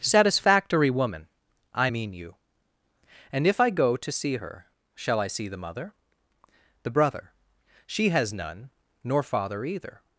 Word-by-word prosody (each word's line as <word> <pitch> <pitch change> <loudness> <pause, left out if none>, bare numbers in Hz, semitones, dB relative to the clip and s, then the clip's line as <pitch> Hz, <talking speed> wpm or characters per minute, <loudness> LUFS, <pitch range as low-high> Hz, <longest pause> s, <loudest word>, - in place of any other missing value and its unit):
"Satisfactory 195 -6 +6
woman! 115 -12 -2 0.5
I 130 +1 +2
mean 115 -5 -3
you. 85 -2 -14 1.0
And 135 +4 0
if 200 +4 +4
I 245 0 +5
go 125 - +2
to 140 +4 -8
see 140 -2 -2
her 125 - -10 0.3
shall 115 -3 -1
I 100 - -2
see 105 0 -5
the 95 - -10
mother?" 85 -2 -10 0.9
"The 120 - -5
brother? 150 +1 +1 0.5
She 215 -2 +1
has 115 -10 +1
none 100 - -10 0.3
nor 140 +4 +1
father 100 -2 -4
either." 180 +3 -8
130 Hz, 145 wpm, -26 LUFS, 105-165 Hz, 1.0 s, Satisfactory